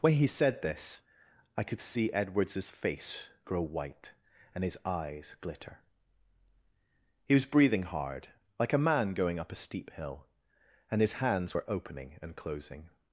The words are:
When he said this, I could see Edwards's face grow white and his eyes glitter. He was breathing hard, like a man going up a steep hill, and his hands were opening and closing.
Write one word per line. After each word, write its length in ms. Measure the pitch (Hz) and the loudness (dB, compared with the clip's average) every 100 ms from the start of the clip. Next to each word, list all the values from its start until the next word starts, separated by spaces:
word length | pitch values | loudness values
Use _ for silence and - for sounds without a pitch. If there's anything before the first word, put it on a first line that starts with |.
When 120 | 160 | 6
he 140 | 151 139 | 6 4
said 360 | - 143 123 | 6 4 2
this, 380 | 80 76 - - _ _ _ _ _ | -6 0 0 0 _ _ _ _ _
I 80 | - | -6
could 160 | 107 - | -4 0
see 320 | - 120 110 | 0 2 2
Edwards's 580 | 101 95 95 95 95 - | 0 0 0 0 0 -2
face 580 | - - 73 - - - _ | -2 -4 0 -2 -2 -6 _
grow 160 | - 90 | -4 -2
white 520 | 80 78 71 - - _ _ _ - | -2 -4 -6 -10 -16 _ _ _ -12
and 100 | 90 | -4
his 140 | 92 - | -2 -2
eyes 520 | 92 87 78 76 - - | -2 -4 -4 -8 -10 -10
glitter. 400 | 87 76 - - _ _ _ _ _ _ _ _ _ _ _ _ _ _ | -10 -10 -14 -18 _ _ _ _ _ _ _ _ _ _ _ _ _ _
He 100 | - | 4
was 100 | 139 | 4
breathing 380 | 135 147 139 104 | 6 6 6 4
hard, 460 | 90 78 69 67 - _ _ - | -2 -4 -6 -8 -14 _ _ -4
like 140 | 120 | 0
a 60 | 139 | 2
man 340 | 156 147 101 | 2 2 0
going 260 | 92 90 85 | 0 0 -2
up 120 | 80 | -4
a 40 | |
steep 360 | - - 98 - | -4 -4 -6 -10
hill, 340 | - 76 69 - _ _ _ _ _ _ | -10 -10 -10 -18 _ _ _ _ _ _
and 120 | 107 | 2
his 120 | 107 | 2
hands 420 | - 131 98 90 | 4 0 0 0
were 160 | - - | -4 -4
opening 480 | 98 - 69 67 78 | -6 -6 -12 -14 -14
and 140 | 82 | -14
closing. 540 | 85 82 76 - 69 82 _ _ | -10 -8 -8 -8 -12 -18 _ _